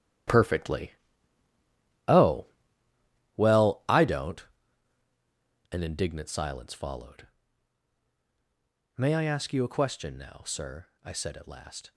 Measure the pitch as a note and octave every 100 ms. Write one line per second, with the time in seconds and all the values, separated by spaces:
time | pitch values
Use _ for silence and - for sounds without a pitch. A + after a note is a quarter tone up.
0 | _ _ - A#2 G#2+ - - D2+ F2+ _
1 | _ _ _ _ _ _ _ _ _ _
2 | - F3 G#2 C2+ - _ _ _ _ _
3 | _ _ _ - G#2+ A2 G#2+ - - C3+
4 | D#3 D2 C#2+ - - _ _ _ _ _
5 | _ _ _ _ _ _ _ F2+ E2 D#2+
6 | F#2 D#2+ D2 - D2+ C2 B1+ - C#2 B1+
7 | - - - _ _ _ _ _ _ _
8 | _ _ _ _ _ _ _ _ _ -
9 | C3 D#3+ D#3 D3 - C3+ B2 - C3+ -
10 | D2+ C2 C2 - - - C#2+ C#2 - _
11 | F#2+ F#2 - C#2 - C#2+ - - -